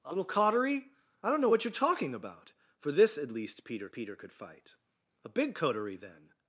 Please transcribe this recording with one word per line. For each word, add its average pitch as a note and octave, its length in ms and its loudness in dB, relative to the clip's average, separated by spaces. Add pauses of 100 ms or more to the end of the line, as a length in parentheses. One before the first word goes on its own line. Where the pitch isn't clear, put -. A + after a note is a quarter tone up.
"A C3 60 -10
little F3+ 160 -2
coterie? B3 600 2 (380)
I A3 60 2
don't D4+ 100 2
know B3 80 4
what A3 160 4
you're A3 80 -4
talking B3 420 0
about!" G2 380 -14 (260)
for D3 140 -4
this G#3+ 240 6
at C3 160 -6
least A2 320 -8
Peter G2+ 280 -8
Peter G2+ 240 -10
could - 180 -18
fight. - 400 -18 (500)
"A A2+ 60 -16
big C4+ 240 -2
coterie, G#2+ 440 -2
then! E2 360 -20 (160)